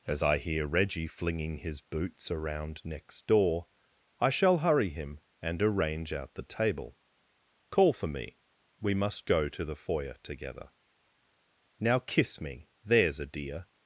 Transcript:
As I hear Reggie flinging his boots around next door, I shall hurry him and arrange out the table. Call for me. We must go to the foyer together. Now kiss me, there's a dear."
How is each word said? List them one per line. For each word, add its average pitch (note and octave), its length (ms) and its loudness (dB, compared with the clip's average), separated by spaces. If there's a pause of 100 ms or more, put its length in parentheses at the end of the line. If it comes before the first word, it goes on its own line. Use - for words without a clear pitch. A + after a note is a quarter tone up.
As D#2 160 0
I D2+ 160 4
hear D#2 280 -2
Reggie E2 420 0
flinging D#2+ 540 -4
his D#2 220 -8
boots - 480 -6
around D#2 560 -6
next - 420 -10
door, F2+ 400 4 (520)
I C3 100 4
shall F#3 300 4
hurry D3 300 2
him D2 300 -8 (220)
and E2+ 200 -2
arrange E2 520 0
out C#2 220 -8
the C#2+ 80 -8
table. C#2+ 540 -2 (760)
Call F#3 220 6
for - 140 -4
me. C2+ 300 -8 (420)
We G#2 140 0
must G2 320 0
go D#2 240 4
to E2+ 160 -6
the D2+ 100 -6
foyer C#2+ 460 -4
together. C2+ 480 -12 (1080)
Now A#2 200 4
kiss - 400 0
me, D2 300 -10 (140)
there's G2 360 4
a D2+ 60 -4
dear." C#2+ 420 -8 (200)